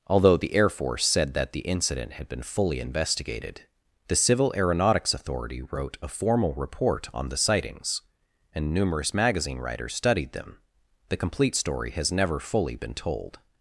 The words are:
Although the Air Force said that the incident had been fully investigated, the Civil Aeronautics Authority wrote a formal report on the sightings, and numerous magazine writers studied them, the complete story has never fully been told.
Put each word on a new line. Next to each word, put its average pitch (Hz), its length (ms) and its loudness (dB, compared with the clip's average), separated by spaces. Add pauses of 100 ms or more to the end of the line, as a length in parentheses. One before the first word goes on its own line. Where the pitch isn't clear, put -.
Although 92 300 8
the - 160 -2
Air 101 160 6
Force 64 360 -2
said 73 280 2
that 67 200 -2
the 73 80 -4
incident 73 520 -2
had - 140 -10
been 62 160 -8
fully 85 360 0
investigated, 80 800 -4 (460)
the - 80 0
Civil 123 420 4
Aeronautics 90 560 4
Authority 62 480 -6
wrote 69 400 -6
a - 80 -10
formal 107 460 0
report 71 600 -2
on 65 160 -6
the 65 80 -6
sightings, - 640 -2 (520)
and 78 180 0
numerous 85 400 2
magazine 87 460 0
writers 60 360 -8
studied 110 380 0
them, - 260 -12 (500)
the 90 80 -2
complete 127 380 0
story 62 360 -2
has 76 200 -2
never 90 300 0
fully 76 340 0
been 57 200 -8
told. 53 440 -6 (220)